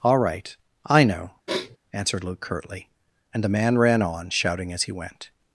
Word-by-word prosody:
"All 125 +3 +6
right, 120 -4 -2 0.3
I 150 +1 +8
know," 95 -10 -1 0.6
answered 100 -1 -2
Luke 90 0 -8
curtly; - - -9 0.4
and 110 - -3
the 105 -2 0
man 115 +3 +3
ran 120 -1 +5
on, 85 -2 -4
shouting 90 0 -1
as 90 - +1
he - - -8
went. - - -12
100 Hz, 175 wpm, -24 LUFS, 90-120 Hz, 0.6 s, I